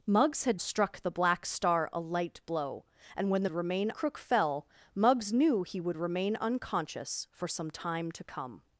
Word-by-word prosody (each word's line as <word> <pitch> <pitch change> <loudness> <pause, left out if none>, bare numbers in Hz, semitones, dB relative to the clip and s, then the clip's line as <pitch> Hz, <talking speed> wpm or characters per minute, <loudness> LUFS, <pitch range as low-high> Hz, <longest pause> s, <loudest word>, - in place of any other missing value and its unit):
Muggs 270 +10 +5
had 230 -8 +2
struck 205 0 0
the 180 - -2
Black 175 +1 +2
Star 170 -4 +3
a 170 - -3
light 170 +1 -3
blow, 155 -4 -4 0.3
and 195 +2 -1
when 195 0 +2
the 195 - +2
remain 180 +6 -1
crook 300 +4 -3
fell, 150 - +1 0.3
Muggs 225 0 +4
knew 255 - +5
he 180 +1 -7
would 175 -1 -3
remain 180 +6 -1
unconscious 235 +3 -2
for 175 - -6
some 165 -1 -2
time 165 0 -4
to - - -11
come. - - -10
180 Hz, 175 wpm, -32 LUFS, 170-215 Hz, 0.3 s, Muggs